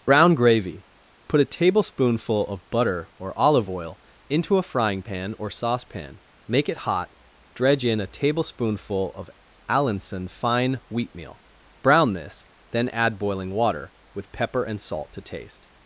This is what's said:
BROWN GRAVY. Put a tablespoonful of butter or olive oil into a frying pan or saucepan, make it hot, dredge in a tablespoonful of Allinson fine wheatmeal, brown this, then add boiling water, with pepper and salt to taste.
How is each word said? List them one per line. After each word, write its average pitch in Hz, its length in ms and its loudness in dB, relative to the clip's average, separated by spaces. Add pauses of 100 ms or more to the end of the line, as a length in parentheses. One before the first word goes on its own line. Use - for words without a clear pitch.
BROWN 156 300 6
GRAVY. 113 540 2 (400)
Put 147 140 4
a 135 40 6
tablespoonful 127 1000 2
of 98 240 -10
butter 101 380 0 (100)
or 92 180 -8
olive 123 320 4
oil 87 320 -8 (300)
into 165 260 0
a 185 60 2
frying 104 400 0
pan 95 360 -8
or 104 120 -8
saucepan, 113 720 -6 (280)
make 135 220 0
it - 160 -8
hot, 92 260 -2 (420)
dredge 131 300 2
in 113 160 2
a - 60 -4
tablespoonful 110 1080 -2
of 95 160 -12 (380)
Allinson 101 600 -2
fine 123 520 -2 (100)
wheatmeal, 104 520 -8 (400)
brown 143 300 4
this, 85 320 -10 (260)
then 117 200 -2
add 113 280 -2
boiling 95 320 -2
water, 98 420 -2 (220)
with - 180 -10
pepper 123 300 -2
and 107 180 -6
salt 76 320 -8
to 90 100 -14
taste. - 440 -14 (180)